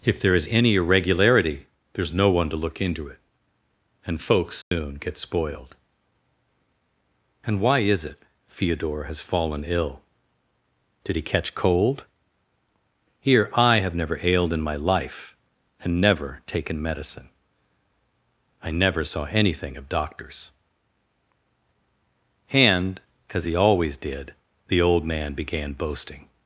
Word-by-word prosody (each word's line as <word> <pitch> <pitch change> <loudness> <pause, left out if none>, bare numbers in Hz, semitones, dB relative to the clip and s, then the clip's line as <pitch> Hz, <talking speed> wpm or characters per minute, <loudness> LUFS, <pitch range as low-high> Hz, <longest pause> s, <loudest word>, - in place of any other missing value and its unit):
If - - +1
there 95 - +3
is 85 -4 +2
any 115 -1 +5
irregularity 95 - +4 0.3
there's 80 - -3
no 100 +2 +4
one 85 -3 +1
to 80 - -5
look 80 +2 -6
into 85 -6 -3
it; - - -19 0.9
and - - -4
folks - - +1
soon 75 -5 -4
get 70 - -8
spoiled. 80 -4 -5 1.7
And 105 -4 -2
why 130 +5 +4
is 100 -6 +1
it 75 - -13 0.2
Fyodor 80 -5 -3
has 80 +2 -6
fallen 80 -4 -3
ill? 85 +1 -3 1.0
Did - - -4
he - - -2
catch - - -2
cold? 95 +10 +1 1.1
Here 125 -6 +4
I 120 -2 +6
have 95 -2 -3
never 85 -2 -3
ailed 90 -1 +2
in 80 - -2
my 75 -1 -3
life 90 +4 -3 0.5
and 90 0 -1
never 80 -10 +2
taken 80 -1 -5
medicine. 80 -1 -6 1.3
I - - -6
never 85 -1 +2
saw 75 0 -4
anything 100 -5 0
of 70 -2 -16
doctors." - - -6 2.0
And, 95 -8 +5 0.3
as 85 - -2
he 85 0 -2
always 90 -7 +3
did, 70 0 -9 0.3
the 90 - +3
old 85 -2 +3
man 75 -3 -4
began 75 -1 -5
boasting. 70 - -7
85 Hz, 130 wpm, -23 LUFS, 80-95 Hz, 2.0 s, I